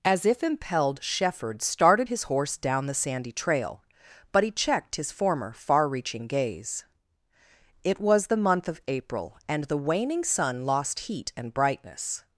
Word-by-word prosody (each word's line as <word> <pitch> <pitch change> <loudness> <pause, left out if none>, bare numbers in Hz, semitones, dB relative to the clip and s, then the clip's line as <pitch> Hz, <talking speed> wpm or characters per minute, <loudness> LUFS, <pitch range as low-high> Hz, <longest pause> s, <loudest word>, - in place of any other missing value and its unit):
As 190 0 +3
if 230 +3 +4
impelled 165 - 0
Shefford 120 - -1
started 190 +10 +6
his 240 -2 -3
horse 140 0 -1
down 135 0 -1
the 140 - -4
sandy 130 -4 -2
trail, - - -1 0.5
but 200 +1 +5
he 220 - -2
checked 280 +7 0
his 150 -2 -3
former 170 - -1
far 145 +7 +3
reaching 120 -3 -5
gaze. 130 -6 -3 1.0
It 190 +1 0
was 210 -1 +4
the 225 - +2
month 185 -4 +2
of 165 - -5
April, 130 -1 -5
and 150 0 -1
the 150 - -1
waning 210 - 0
sun 130 - +1
lost 135 0 0
heat - - -6
and 115 -1 -9
brightness. 135 0 -1
150 Hz, 160 wpm, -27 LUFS, 135-195 Hz, 1.0 s, started